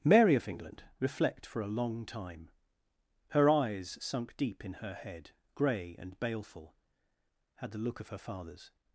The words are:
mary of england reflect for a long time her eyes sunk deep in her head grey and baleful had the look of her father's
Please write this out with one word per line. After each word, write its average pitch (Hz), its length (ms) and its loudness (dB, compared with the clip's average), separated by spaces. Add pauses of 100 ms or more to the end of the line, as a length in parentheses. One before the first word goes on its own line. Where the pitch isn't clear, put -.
mary 196 300 10
of 120 140 2
england - 380 -10 (140)
reflect - 460 0
for - 160 -4
a 101 60 -4
long 113 400 -2
time 87 420 -10 (800)
her 147 200 6
eyes 110 500 0
sunk 120 380 -6
deep 127 260 -4
in 92 100 -6
her 98 200 -8
head 87 380 -12 (220)
grey 101 440 0
and 90 220 -12
baleful 107 540 -6 (840)
had 113 160 -10
the 107 60 -8
look 117 240 -4
of - 80 -12
her 104 80 -8
father's 90 540 -10 (220)